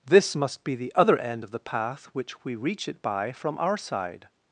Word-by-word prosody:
"This 195 +1 +8
must 140 -4 -2
be 140 -3 -2
the 125 +1 -7
other - - +8
end 120 -1 -5
of 115 - -12
the 115 - -6
path 115 +3 -4
which 130 -3 -7
we 130 - -5
reach 155 - -3
it 165 - -8
by 100 +5 -1
from 150 +3 -4
our 200 +5 +1
side. 95 - -6
130 Hz, 225 wpm, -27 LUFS, 115-155 Hz, -, This